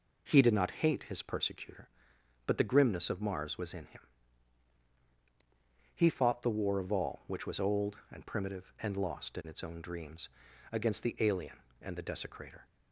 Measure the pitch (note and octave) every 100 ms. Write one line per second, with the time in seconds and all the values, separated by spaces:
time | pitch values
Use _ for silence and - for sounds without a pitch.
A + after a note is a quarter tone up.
0 | _ _ - C#3+ A#2+ G#2 F#2 - D#3 A2+
1 | - F#2+ - D#2+ - - - - - _
2 | _ _ _ _ - A#2+ G#2+ B2+ C3+ F2+
3 | - F#2 G#2 E2 D#2 - F2+ F2 D2+ -
4 | _ _ _ _ _ _ _ _ _ _
5 | _ _ _ _ _ _ _ _ _ -
6 | E3+ - B2 - A#2+ G#2+ G2+ G2 F#2 G2+
7 | D2+ - - F#2+ - F2 G2+ G#2 G#2 -
8 | - - - A2 F#2+ F#2+ - - G#2+ G2
9 | F#2 D2 - - D#2+ D#2 E2 E2+ E2+ E2+
10 | D2+ E2 - _ - - - A2+ A2 G#2
11 | A#2+ - G#2+ F#2+ D2 - _ _ - F2
12 | E2+ D#2+ - - D2+ - - _ _